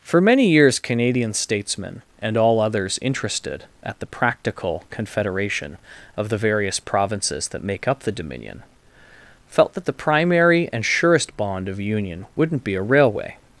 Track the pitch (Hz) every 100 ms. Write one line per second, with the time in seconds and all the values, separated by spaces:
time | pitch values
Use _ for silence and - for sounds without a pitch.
0 | - 170 196 269 226 156 143 - - 117
1 | 120 123 113 104 - 104 101 - 92 90
2 | _ _ 110 110 113 113 110 107 95 -
3 | 131 131 104 - 76 69 - _ - -
4 | - - 120 - 117 - 90 82 - -
5 | 107 - 104 95 101 - 73 - - -
6 | - - 107 107 107 107 98 - - 101
7 | 98 104 - 69 - - 98 98 - 139
8 | - 101 78 62 53 - - _ _ _
9 | - - - - _ - 113 - 165 -
10 | - 151 175 170 170 170 170 117 104 -
11 | 170 165 - - 104 95 95 98 101 107
12 | 98 85 - - 160 147 104 95 101 139
13 | 131 101 - - _ _